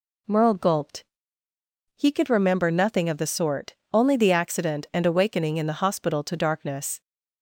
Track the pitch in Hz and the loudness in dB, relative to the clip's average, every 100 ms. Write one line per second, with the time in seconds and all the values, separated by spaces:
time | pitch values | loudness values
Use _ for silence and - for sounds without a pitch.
0 | _ _ - 208 233 196 185 156 143 - | _ _ -2 2 2 2 0 0 -4 -16
1 | _ _ _ _ _ _ _ _ _ _ | _ _ _ _ _ _ _ _ _ _
2 | 285 294 294 220 185 185 170 165 208 196 | 0 0 0 2 2 2 0 0 0 0
3 | 170 151 156 - 160 139 - _ _ 214 | -2 -4 -6 -2 -2 -2 -8 _ _ 0
4 | 262 269 202 175 170 - 165 147 - 175 | 2 4 4 2 0 -4 -4 -4 -6 0
5 | 170 170 202 180 156 160 156 151 190 - | 0 2 0 0 0 0 -2 0 -2 -2
6 | 170 151 147 165 156 160 147 139 - - | -2 -2 -4 -2 -2 -2 -6 -8 -8 -12
7 | _ _ _ _ | _ _ _ _